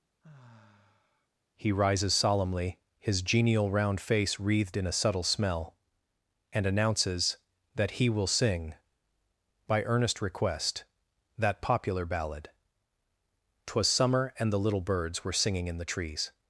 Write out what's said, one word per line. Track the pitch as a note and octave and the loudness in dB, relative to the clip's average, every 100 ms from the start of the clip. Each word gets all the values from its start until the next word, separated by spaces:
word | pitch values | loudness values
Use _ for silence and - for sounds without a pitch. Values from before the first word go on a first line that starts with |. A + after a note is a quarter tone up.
| _ _ D#3+ C#3+ B2 A2+ G#2+ G#2 G2+ _ _ _ _ _ _ _ | _ _ -20 -20 -20 -20 -20 -20 _ _ _ _ _ _ _ _
He | A2 | -2
rises | G2 G2 G2 G2 | 2 4 4 2
solemnly, | - G#2+ G2+ F#2 F2+ F2+ - _ _ | 2 2 2 0 -2 -4 -6 _ _
his | - F#2+ | -2 -2
genial | F2+ A#2 A#2 A2 G2+ | 2 4 4 4 2
round | G2+ G#2 G2 | 2 2 0
face | - A2 G2 - | 0 0 0 -2
wreathed | G2+ G#2+ G2 G#2 | 0 2 0 -2
in | F2+ | -2
a | |
subtle | - A2 F#2 | 0 0 0
smell, | E2+ - G2+ E2+ E2+ _ _ _ _ _ _ _ _ | -2 0 0 -2 -6 _ _ _ _ _ _ _ _
and | G#2+ G2 | -2 0
announces | G2+ A2 G#2 G2 F2+ - - _ _ _ - | 2 2 2 -2 0 -2 -4 _ _ _ -4
that | G2+ | -4
he | - B2 | 0 0
will | G#2+ F#2+ | 2 0
sing, | - A#2+ F2 D#2+ - _ _ _ _ _ _ _ _ - | 0 0 0 -6 -12 _ _ _ _ _ _ _ _ -2
by | G#2+ | -2
earnest | A2+ A#2+ A#2 - | 2 0 0 0
request, | G2+ - G#2 D2+ - - - _ _ _ _ - | -4 -2 -2 0 -6 -6 -16 _ _ _ _ -2
that | G#2+ G2 | -2 0
popular | - A#2+ - F#2 F2 | -2 0 0 -4 -2
ballad, | F2+ D#2+ D2+ - _ _ _ _ _ _ _ _ _ _ _ - | -4 -4 -8 -14 _ _ _ _ _ _ _ _ _ _ _ -4
"'Twas | A2+ G2 | 0 0
Summer | - B2+ B2+ C3 - | 2 4 2 0 -2
and | A2 | 0
the | G2+ | 2
Little | G#2+ G2+ | 0 0
Birds | F2+ F#2 E2+ F2 | 0 -2 -2 -6
were | F#2+ | -4
Singing | F2 A2 F#2+ F2 | -2 0 0 -4
in | E2+ | -6
the | E2+ | -6
Trees." | - E2 D#2 - _ | -6 -6 -6 -10 _